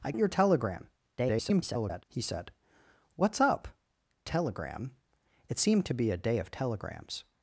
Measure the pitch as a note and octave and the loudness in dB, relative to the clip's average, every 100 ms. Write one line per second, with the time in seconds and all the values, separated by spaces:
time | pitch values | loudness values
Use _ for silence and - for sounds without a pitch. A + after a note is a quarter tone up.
0 | C#3+ A2+ G3+ - G3 D#3 A2 F2 - _ | -4 0 2 4 4 4 2 -4 -14 _
1 | _ - B2 A2 - F3+ - A#2 G#2+ F2 | _ -2 0 2 2 0 2 -2 -2 -6
2 | _ - - F2+ F2 _ _ _ _ _ | _ -8 -6 -6 -8 _ _ _ _ _
3 | _ - G3+ - C#4 - - _ _ _ | _ 0 0 4 4 4 -4 _ _ _
4 | _ _ - D#3+ D#3 F#2 C#2+ D2+ B2+ _ | _ _ -4 -2 -2 -4 -8 -8 -10 _
5 | _ _ _ _ _ - G#3 G#3+ - A#2+ | _ _ _ _ _ -2 2 2 2 0
6 | A2+ F2 A2+ A#2 E2 - C3 G#2 - - | 0 0 0 0 -2 -4 -4 -4 -8 -12
7 | - - - _ | -14 -16 -16 _